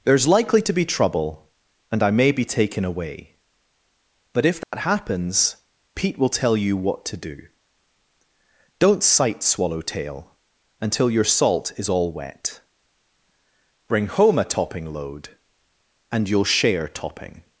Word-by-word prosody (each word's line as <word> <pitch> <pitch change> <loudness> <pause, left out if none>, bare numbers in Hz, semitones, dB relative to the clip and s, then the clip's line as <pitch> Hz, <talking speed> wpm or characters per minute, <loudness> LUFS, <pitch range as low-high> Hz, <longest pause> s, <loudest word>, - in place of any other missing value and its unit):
"There's 135 +1 +4
likely 220 +4 +4
to 205 -2 -1
be 180 -2 +1
trouble, 80 - -2 0.4
and 110 -1 -1
I 105 - +4
may 125 +7 +4
be 130 -3 -2
taken 105 -4 -1
away, 90 -2 -8 1.0
but 155 - +2
if 165 0 0
that 170 - -6
happens 95 - +1 0.4
Pete 195 0 -4
will 130 -1 0
tell 115 -4 +2
you 100 -1 -1
what 95 +1 -4
to - - -6
do. - - -13 1.3
Don't - - +4
sight - - +5
Swallowtail 80 -5 -2 0.4
until 110 +3 0
your 110 -1 +1
salt - - +2
is 105 0 -4
all 90 -2 0
wet. 70 -4 -8 1.3
Bring 105 -1 0
home 210 - +4
a - - 0
topping 80 -3 -4
load 75 -1 -12 0.8
and 110 -3 -1
you'll 100 0 +1
share - - +2
topping." - - -12
105 Hz, 135 wpm, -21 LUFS, 90-135 Hz, 1.3 s, sight